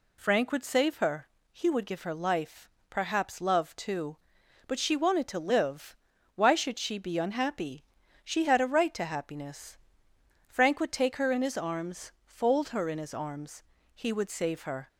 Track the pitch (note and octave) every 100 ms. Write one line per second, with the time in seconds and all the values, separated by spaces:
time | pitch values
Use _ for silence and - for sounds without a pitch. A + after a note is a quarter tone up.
0 | _ _ - G3+ B3 C#4 - B3+ D4+ -
1 | E3 D3 - _ _ - F4 C4+ G3+ F#3
2 | F3+ D#3+ F3+ F3 D3+ - - _ _ -
3 | F#3 G#3 F#3 - F#3 F3+ D#3 - - F#3
4 | D3+ D#3 _ _ _ _ - C4 - D4
5 | E4 F#4 C4 F#3 D#3+ A#3 C#3+ C#3+ - -
6 | _ _ _ - G#3+ A3 - A3+ - G#3
7 | F#3 E3+ F3 A3+ C4+ - D3+ C#3+ _ _
8 | _ _ - D#4+ D#4 B3+ B3+ D4 E4+ -
9 | E3 D3+ - D3 C#3+ D3 - - _ _
10 | _ _ _ _ _ - C4 C#4+ D#4+ -
11 | C4 - C4+ B3+ C4+ - E3 E3 E3+ F3+
12 | - _ _ - A#3 C#4 D4 A3+ E3 D#3
13 | D3+ A#2+ D3+ C#3+ D3+ - _ _ _ -
14 | A#3 G#3+ G3 - E3 D#3+ - C3+ C3